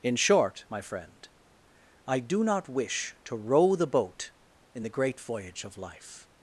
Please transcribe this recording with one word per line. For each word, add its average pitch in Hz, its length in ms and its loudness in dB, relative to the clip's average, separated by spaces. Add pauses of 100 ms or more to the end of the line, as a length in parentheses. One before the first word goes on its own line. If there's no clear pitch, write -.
In 123 120 2
short, 139 520 4
my 107 140 -6
friend, 90 480 -12 (760)
I 131 120 0
do 170 240 0
not 208 240 0
wish - 480 -4 (100)
to 127 100 -8
row 139 400 6
the 170 120 0
boat 117 440 -2 (420)
in 117 100 -8
the 113 60 -6
great 135 300 -2
voyage 98 460 -10
of 104 120 -14
life. - 520 -14 (140)